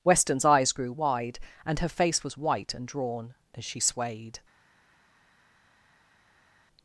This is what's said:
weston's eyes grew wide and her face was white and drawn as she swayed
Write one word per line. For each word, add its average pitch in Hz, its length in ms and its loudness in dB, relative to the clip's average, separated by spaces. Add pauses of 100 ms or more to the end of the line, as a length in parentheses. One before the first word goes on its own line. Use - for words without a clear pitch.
weston's 165 420 4
eyes 139 260 6
grew 123 200 -4
wide 123 480 -2 (260)
and 160 140 -2
her 170 100 0
face 170 340 2
was 135 160 -8
white 135 360 -2
and 123 140 -8
drawn 120 460 -6 (200)
as 117 100 -12
she - 160 -10
swayed 113 600 -4 (2500)